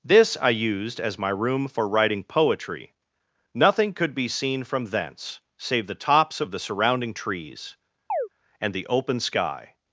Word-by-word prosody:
This 225 +1 +7
I 125 - +5
used 110 0 -1
as 105 -4 -4
my 95 -1 -1
room 125 +7 -1
for 135 -5 -2
writing 105 -1 +2
poetry. - - -1 0.6
Nothing 205 0 +4
could 170 -5 -2
be 130 -3 -1
seen 135 +2 -2
from 130 0 -3
thence 105 - -6 0.2
save 120 -4 -1
the 100 +1 -10
tops 155 +2 +4
of 150 - -2
the - - -6
surrounding 120 +2 0
trees, 90 -6 -8 0.9
and 105 -2 -1
the 95 0 -6
open 130 0 0
sky. - - -2
120 Hz, 155 wpm, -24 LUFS, 105-135 Hz, 0.9 s, This